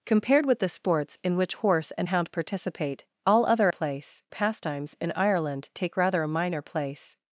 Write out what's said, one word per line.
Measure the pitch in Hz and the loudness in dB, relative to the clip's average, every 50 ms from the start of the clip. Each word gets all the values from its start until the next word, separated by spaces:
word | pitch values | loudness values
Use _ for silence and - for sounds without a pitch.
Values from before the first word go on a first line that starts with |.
| _ | _
Compared | - 220 214 - - 269 294 294 | 2 2 2 4 4 4 4 4
with | 269 247 - | 2 2 2
the | 196 175 | 0 -4
sports | - - - 190 170 156 147 - - _ - | -4 -4 0 2 2 2 0 -4 -8 _ -2
in | 185 175 | 0 2
which | 180 185 - - | 2 0 -2 -2
horse | - - 208 175 160 156 - | -2 2 2 2 2 0 -4
and | - - 175 | -6 -6 -4
hound | 160 190 180 170 - | 0 0 0 0 0
participate, | - 175 160 - 202 185 - 180 - - 165 143 139 - _ _ _ _ _ | -4 -6 -4 -4 -6 -6 -6 -6 -4 -4 -4 -4 -4 -8 _ _ _ _ _
all | 202 208 233 - | 4 4 4 4
other | - 233 226 214 | 4 2 4 2
place | 180 - - 160 147 139 139 - - - - _ | 2 2 0 -4 -4 -4 -6 -10 -14 -20 -20 _
pastimes | _ - - 208 214 214 - - 165 147 143 147 147 - _ | _ -4 -2 -2 -2 -2 -4 -6 -6 -4 -4 -6 -8 -8 _
in | 175 175 - | -6 -4 -2
Ireland | - 190 208 202 175 156 147 139 139 - - | 0 0 2 2 0 0 -2 -4 -6 -8 -12
take | _ - 185 170 _ | _ -6 -6 -2 _
rather | 190 180 190 185 170 | 0 0 2 2 0
a | 156 151 | 0 0
minor | 156 160 175 180 175 151 | 0 -2 -2 -2 -4 -6
place. | 147 - - 160 147 139 143 - - - - _ _ _ _ | -8 -6 -6 -4 -4 -4 -8 -10 -16 -20 -20 _ _ _ _